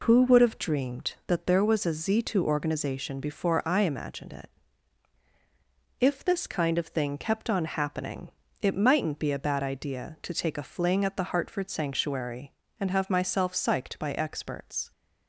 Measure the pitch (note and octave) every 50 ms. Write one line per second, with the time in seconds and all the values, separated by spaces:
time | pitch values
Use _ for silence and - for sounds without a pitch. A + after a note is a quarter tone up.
0 | - - A3+ B3 B3+ B3 B3 B3 A#3+ A#3 - - - - D3+ C#3+ C3 B2+ B2 C3
1 | - - - _ _ - F3 E3+ _ - F3+ F#3+ G3+ G#3+ A3 G#3 - F3 D#3 D#3
2 | D#3+ F#3+ G3+ A3+ A3+ - - G3+ - - D3+ D3 D#3+ D#3+ D#3+ D3+ - C#3+ C3+ C3+
3 | - - C3+ C3+ C3 D3 - - - F3 E3 D#3+ - E3 F3+ G3+ G#3 E3 C#3 -
4 | D2 - - - - - - - - _ _ _ _ _ _ _ _ _ _ _
5 | _ _ _ _ _ _ _ _ _ _ _ _ _ _ _ _ _ _ _ _
6 | B3 C#4 C#4 - - F4+ F4+ - - - - - E3+ E3 D#3+ E3+ E3 - _ E3
7 | D3 C#3+ C#3+ C#3+ - - A3 A3 - - G#3 F3+ D#3+ D3+ - - D3 D3 - -
8 | - - - - - - _ _ _ _ _ _ - G3+ - - G3+ B3 D4 C#4+
9 | - D#3+ D3 - D#3 D3 C#3+ C#3 - D3 C#3+ C#3 C#3 C3+ C3+ C3+ - C#3+ C3+ B2+
10 | B2 C#3+ D#3 _ - - D#3+ - - E3 - - C#3 - - - F3 F3 F#3 G3
11 | G3+ G3 - - F#3 - - F3 - - - G3+ F#3+ - - - D3+ C#3 C3+ -
12 | - D3+ C#3 C3 B2 B2 A#2+ B2 C#3 - _ _ _ _ _ _ G3+ F#3 F#3 F#3+
13 | F#3+ - F#3+ F3+ F3+ - - G3 F#3 F3+ - - - A#3+ G3 C3 - - - -
14 | E3+ D3 - - D#3 D3+ - - - - B2+ - - _ - - - - _ _
15 | _ _ _ _ _